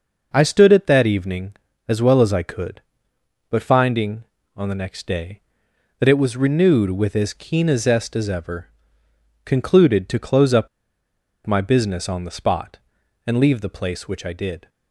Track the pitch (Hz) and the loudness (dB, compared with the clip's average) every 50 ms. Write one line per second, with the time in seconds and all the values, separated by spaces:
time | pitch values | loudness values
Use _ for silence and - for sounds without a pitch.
0 | _ _ _ _ _ _ - 131 151 - - - 202 196 202 190 _ - 143 131 | _ _ _ _ _ _ 0 0 0 2 6 6 8 8 6 4 _ 2 2 4
1 | 120 110 104 98 90 95 92 92 92 95 - _ _ _ _ _ _ - 113 107 | 4 2 0 -2 -2 -6 -8 -8 -10 -12 -16 _ _ _ _ _ _ -6 -4 0
2 | 120 127 131 131 117 104 101 90 - - - - 90 - - - _ _ _ _ | 2 4 4 4 4 2 2 -2 -4 -6 -8 -10 -10 -10 -10 -18 _ _ _ _
3 | _ _ _ _ _ _ _ _ _ _ - 110 - - 135 127 127 127 120 117 | _ _ _ _ _ _ _ _ _ _ -4 -4 2 2 2 4 4 2 -2 -2
4 | 107 104 107 113 117 _ _ _ _ _ _ - 101 98 98 98 95 92 - - | -4 -4 -6 -12 -14 _ _ _ _ _ _ -8 -8 -6 -6 -6 -8 -10 -12 -16
5 | - - 95 85 82 90 101 _ _ _ _ _ _ _ _ _ _ _ _ _ | -8 -8 -6 -6 -6 -10 -16 _ _ _ _ _ _ _ _ _ _ _ _ _
6 | 127 127 143 139 139 127 113 123 135 139 147 160 185 190 156 117 104 92 92 95 | 2 2 4 2 0 -4 -2 -2 -2 -2 0 2 2 4 4 2 0 0 -2 -4
7 | 104 104 - 110 104 104 - _ - - 160 165 165 160 143 117 110 127 117 113 | -4 -2 -2 -2 -4 -4 -6 _ -10 -6 -4 -2 0 0 -2 0 0 0 0 0
8 | - - - 117 107 101 95 87 85 - 87 87 - _ _ _ _ _ _ _ | -2 -6 -8 -6 -6 -4 -6 -8 -8 -10 -12 -12 -12 _ _ _ _ _ _ _
9 | _ _ _ _ _ _ _ _ _ - 139 131 - - - 185 180 139 110 95 | _ _ _ _ _ _ _ _ _ -4 -4 -4 -2 2 4 4 6 6 2 0
10 | 92 - - 113 - - - 135 143 131 127 113 - _ _ _ _ _ _ _ | -2 -4 -8 -8 -4 0 2 2 2 4 2 0 0 _ _ _ _ _ _ _
11 | _ _ _ _ _ _ _ _ _ 107 104 98 95 92 131 127 113 101 92 87 | _ _ _ _ _ _ _ _ _ -2 -2 -2 0 2 0 0 0 -2 -6 -6
12 | - - 92 90 87 85 - - _ 110 90 82 - - - _ _ _ _ _ | -6 -6 -8 -8 -8 -10 -14 -4 _ -2 -2 -2 -6 -14 -20 _ _ _ _ _
13 | _ _ _ _ _ 117 117 120 135 147 135 113 101 95 - - 101 92 90 - | _ _ _ _ _ -4 0 2 2 2 0 -2 -6 -10 -10 -8 -8 -8 -8 -8
14 | - - 95 - - 90 85 90 98 95 85 80 _ _ _ _ _ _ | -8 -10 -10 -10 -8 -12 -10 -8 -8 -8 -8 -10 _ _ _ _ _ _